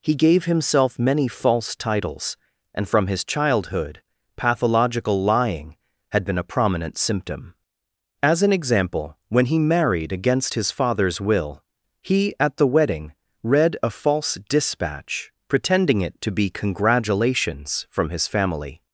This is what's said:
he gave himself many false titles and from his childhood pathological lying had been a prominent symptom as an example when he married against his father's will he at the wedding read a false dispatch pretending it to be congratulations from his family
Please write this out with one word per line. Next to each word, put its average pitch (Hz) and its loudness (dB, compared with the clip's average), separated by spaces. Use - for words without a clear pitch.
he 151 0
gave 160 4
himself 147 2
many 135 2
false 120 0
titles 95 -4
and 98 -4
from 101 4
his 95 -2
childhood 98 -2
pathological 117 0
lying 98 0
had 101 0
been 90 -2
a 87 -4
prominent 90 -2
symptom 87 -6
as 165 2
an 202 2
example 95 0
when 123 2
he 156 0
married 147 2
against 123 0
his 110 -2
father's 104 0
will 95 -2
he 196 0
at 147 0
the 147 4
wedding 110 0
read 147 2
a 120 0
false - -2
dispatch - -4
pretending 147 2
it 85 -4
to 107 -2
be 98 0
congratulations 104 -2
from 85 -2
his 80 -4
family 80 -2